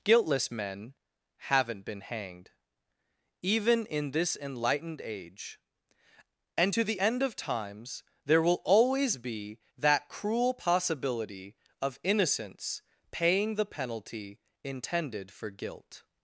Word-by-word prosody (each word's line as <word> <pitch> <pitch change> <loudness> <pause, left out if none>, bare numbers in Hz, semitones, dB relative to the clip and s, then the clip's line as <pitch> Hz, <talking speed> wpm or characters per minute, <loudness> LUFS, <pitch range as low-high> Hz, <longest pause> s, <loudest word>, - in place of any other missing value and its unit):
Guiltless 205 - +5
men 105 +2 -6 0.4
haven't 115 -7 +1
been 100 0 -8
hanged, 95 -5 -8 0.9
even 225 +4 +3
in 150 -2 -2
this 160 +4 +2
enlightened 140 +4 -2
age, 95 -2 -9 1.0
and 190 +3 +4
to 230 - +4
the 215 -3 -2
end 225 +6 +2
of 270 -4 +1
times 110 +3 -5 0.2
there 160 +3 +6
will 175 +2 +3
always 250 - +5
be 110 -3 -7 0.2
that 145 0 +4
cruel 235 +4 0
possibility 130 - -1 0.2
of 135 -1 -2
innocence 175 - +1 0.3
paying 190 +6 +3
the 215 0 +1
penalty 110 - -7 0.2
intended 130 - -4
for 105 +3 -8
guilt. 100 - -11
140 Hz, 115 wpm, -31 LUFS, -, 1.0 s, there